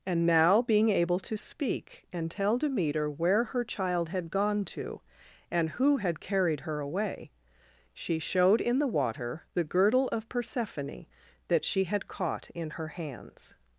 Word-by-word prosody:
And 170 -3 +1
now, 170 +6 +6
being 220 -2 +4
able 175 -3 +2
to 215 +3 -5
speak 260 +5 -5
and 165 -1 -3
tell 205 +4 +1
Demeter 160 - 0
where 180 +10 +2
her 245 +1 -2
child 180 -7 -1
had 180 -3 -3
gone 205 +2 +1
to - - -7 0.5
and 165 -2 +1
who 280 +3 +3
had 175 -6 -2
carried 180 -6 0
her 155 -3 -4
away, 185 +8 -4 0.6
she 165 - -2
showed 185 +6 +4
in 240 +2 +1
the 290 -1 +2
water 130 - -2
the 175 - +1
girdle 210 - +3
of 225 0 -4
Persephone 230 - -4 0.4
that - - +2
she 190 - +2
had 200 +2 -2
caught 180 -3 -4
in 165 -3 -6
her 160 0 -5
hands. 155 -6 -10
185 Hz, 160 wpm, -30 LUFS, 165-215 Hz, 0.6 s, now